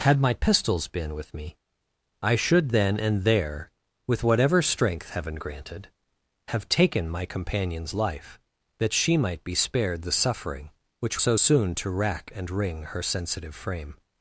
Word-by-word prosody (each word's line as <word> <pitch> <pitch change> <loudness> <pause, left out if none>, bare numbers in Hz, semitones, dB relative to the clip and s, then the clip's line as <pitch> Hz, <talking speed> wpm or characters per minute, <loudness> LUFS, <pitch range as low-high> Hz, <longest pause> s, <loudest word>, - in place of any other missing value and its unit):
Had 140 0 +5
my 130 -3 +4
pistols 155 - +2
been 80 -4 -6
with 75 0 -10
me, 75 +2 -11 0.7
I 115 +3 +4
should 165 +3 +3
then 105 -2 +2
and 105 -3 0
there, 80 -9 +1 0.4
with 120 -3 0
whatever 130 +10 +5
strength 110 - 0
Heaven 80 -2 -6
granted, 75 -2 -11 0.6
have 110 -3 -4
taken 170 - +3
my 85 +2 -5
companion's 90 -3 -5
life, 100 -8 -4 0.4
that 110 -1 0
she 165 +1 +4
might 100 - -1
be 90 - -7
spared 90 -3 +1
the 90 +1 +1
suffering 75 +2 -2 0.3
which - - -2
so 120 -2 +3
soon 110 - +5
to 95 +3 -3
rack 95 -2 -3
and 90 -2 -7
wring 90 -4 -4
her 90 +3 -7
sensitive 85 -4 -3
frame. 80 -6 -8
95 Hz, 160 wpm, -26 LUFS, 80-115 Hz, 0.7 s, Had